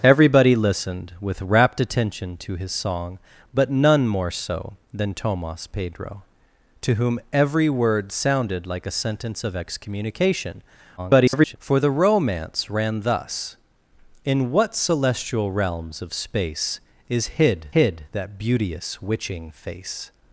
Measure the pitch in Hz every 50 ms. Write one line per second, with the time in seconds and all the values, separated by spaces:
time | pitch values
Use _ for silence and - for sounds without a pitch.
0 | - 127 135 143 156 143 131 135 127 127 123 113 107 101 95 - - 95 90 90
1 | 92 90 85 87 98 98 92 - 95 92 104 113 123 127 - - 131 - - 123
2 | 113 104 - - 98 90 87 - - - 95 85 95 92 - - - 104 90 87
3 | 87 87 92 - - _ - - - _ - 127 135 123 139 131 143 151 156 143
4 | 131 113 104 95 90 87 - - - - 85 85 - 101 98 _ _ _ - 104
5 | 104 101 95 - - 110 98 90 85 80 80 85 - - - 101 92 87 85 -
6 | 95 - 104 101 - _ _ _ _ _ _ _ _ _ _ _ - - 117 101
7 | 120 123 120 120 - _ - 143 147 143 147 160 156 151 139 123 120 113 107 107
8 | 98 98 - - - 139 139 135 123 98 95 90 87 92 90 92 - 101 - -
9 | - 117 107 - - 117 107 - - 107 90 90 85 - - - - 104 101 101
10 | 104 110 - - 180 190 185 - - 92 85 - _ _ _ _ - - - -
11 | 92 92 127 131 123 127 - 139 156 - - _ - - 139 135 131 147 135 147
12 | 180 208 214 208 160 113 92 82 80 - - - - - 101 107 110 110 110 107
13 | 101 117 113 - - - - - - - - _ _ _ _ _ _ _ _ -
14 | - - - - _ 143 135 135 131 120 131 190 226 202 - - - - 170 147
15 | 135 127 123 - - - - 113 104 98 95 104 101 90 85 82 82 82 78 -
16 | 90 82 - - - - - 110 92 80 73 - - - - - _ _ _ _
17 | _ _ 123 120 - - - - 160 139 98 85 - - - 165 143 104 85 82
18 | 76 - - 104 92 95 101 95 104 117 123 113 107 92 80 87 - - - -
19 | 95 98 110 110 - - 98 82 82 80 - - - 98 87 90 92 - - -
20 | - - _ _ _ _